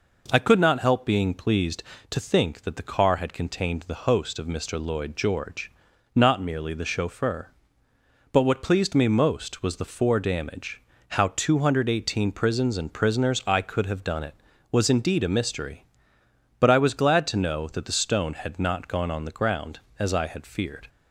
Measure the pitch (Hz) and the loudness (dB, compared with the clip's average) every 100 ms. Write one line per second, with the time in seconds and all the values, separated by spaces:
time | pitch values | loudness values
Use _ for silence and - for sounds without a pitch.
0 | _ _ - 127 - 220 165 127 123 127 | _ _ 0 0 6 6 6 4 2 2
1 | - 104 95 92 - 104 87 - - - | 2 2 2 -2 0 0 0 -6 -14 -20
2 | - - - 190 90 - - - - - | -8 -8 0 0 0 -4 -10 -10 -6 2
3 | 98 90 87 - 85 - 90 85 - 80 | 2 2 -4 -6 -8 -4 -4 -4 -6 -4
4 | - 113 - - 82 80 - 82 80 78 | 0 0 0 -8 -6 -8 -6 -6 -4 -6
5 | 73 - 104 87 - - - _ _ _ | -6 -4 -2 -2 -6 -12 -16 _ _ _
6 | _ 123 127 107 90 80 78 80 85 - | _ 4 4 2 -4 -6 -6 -6 -6 -4
7 | 87 - 131 82 - _ _ _ _ _ | -4 -4 -6 -6 -12 _ _ _ _ _
8 | _ _ _ 139 131 131 - 185 196 139 | _ _ _ 2 4 0 2 2 4 4
9 | 120 107 156 85 - - 92 - - - | 4 4 2 0 -10 -6 -6 -4 -10 -2
10 | 120 113 98 87 76 - - - _ _ | 0 2 0 -2 -6 -12 -14 -14 _ _
11 | _ - 95 - - 151 147 135 117 113 | _ 0 0 0 0 2 2 2 0 -2
12 | - 110 101 - 113 113 127 98 80 - | -2 -2 -2 0 -2 0 -2 -2 -6 0
13 | 110 113 127 123 - 95 - - 98 95 | 0 2 0 0 0 0 0 -4 -2 -4
14 | 95 80 76 _ _ _ _ 120 113 123 | -4 -4 -6 _ _ _ _ 2 4 2
15 | 143 190 87 104 117 - 69 - _ _ | 2 0 0 0 -2 -8 -12 -12 _ _
16 | _ _ _ _ _ _ 123 131 139 - | _ _ _ _ _ _ 6 6 4 2
17 | 139 165 156 104 87 78 80 - - - | 4 4 2 -2 0 -2 -4 -8 -6 -6
18 | - 107 82 - - - 92 87 - 90 | -2 -2 -2 -6 -10 -4 -2 -2 -4 -4
19 | 87 80 78 - 110 90 76 85 _ _ | -2 -4 -6 -2 -2 -2 -6 -14 _ _
20 | 101 90 80 - - - 85 71 - _ | -2 0 -2 -8 -10 -8 -6 -8 -20 _
21 | _ | _